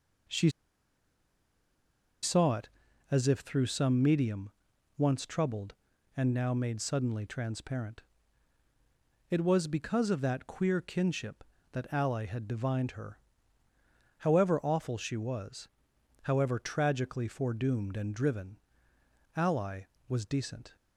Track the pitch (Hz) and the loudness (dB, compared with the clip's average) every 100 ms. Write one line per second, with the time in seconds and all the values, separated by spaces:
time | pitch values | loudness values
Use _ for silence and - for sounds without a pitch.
0 | _ _ _ - 165 - _ _ _ _ | _ _ _ 2 2 2 _ _ _ _
1 | _ _ _ _ _ _ _ _ _ _ | _ _ _ _ _ _ _ _ _ _
2 | _ _ - 175 165 110 - _ _ _ | _ _ 0 4 4 2 -6 _ _ _
3 | _ 143 127 135 - 139 123 - 135 127 | _ 2 4 0 0 0 0 0 2 4
4 | 139 151 120 101 101 _ _ _ _ - | 4 4 2 -4 -10 _ _ _ _ 0
5 | 143 135 - - 151 110 101 - _ _ | 2 2 -2 -2 -2 -2 -8 -14 _ _
6 | _ - 131 123 123 123 120 113 - 143 | _ 0 0 2 0 0 -2 -4 -2 -2
7 | 123 110 104 - 113 107 - 131 107 113 | 0 -2 -4 -6 -6 -6 -6 -6 -6 -12
8 | _ _ _ _ _ _ _ _ _ _ | _ _ _ _ _ _ _ _ _ _
9 | _ _ _ 170 170 185 160 151 - 226 | _ _ _ 0 4 2 2 -4 0 0
10 | 214 165 131 127 - - 185 185 - - | 2 0 0 -2 -8 -2 0 0 -2 0
11 | 185 - 107 - - _ _ 131 - 143 | 0 0 -8 -12 -20 _ _ -8 -4 0
12 | 139 117 107 117 107 117 131 131 127 110 | 0 0 -4 -6 -6 -2 0 0 -2 -4
13 | 104 - _ _ _ _ _ _ _ _ | -14 -16 _ _ _ _ _ _ _ _
14 | _ _ 156 160 190 156 147 160 - 117 | _ _ 4 6 6 2 2 -2 -2 -6
15 | - 113 113 123 98 - - _ _ _ | -4 -4 -4 -6 -8 -14 -18 _ _ _
16 | _ _ - 135 131 120 - - 147 131 | _ _ 0 2 2 0 -2 0 2 2
17 | 127 127 113 - 127 117 131 123 98 104 | -2 -4 -6 -2 -4 0 0 0 -2 -4
18 | 104 107 143 107 95 110 _ _ _ _ | -4 0 0 0 -8 -16 _ _ _ _
19 | _ _ _ - 175 143 98 95 95 _ | _ _ _ 0 0 0 -2 -8 -12 _
20 | - 123 101 139 - - - _ _ | -4 -4 0 -4 -4 -12 -18 _ _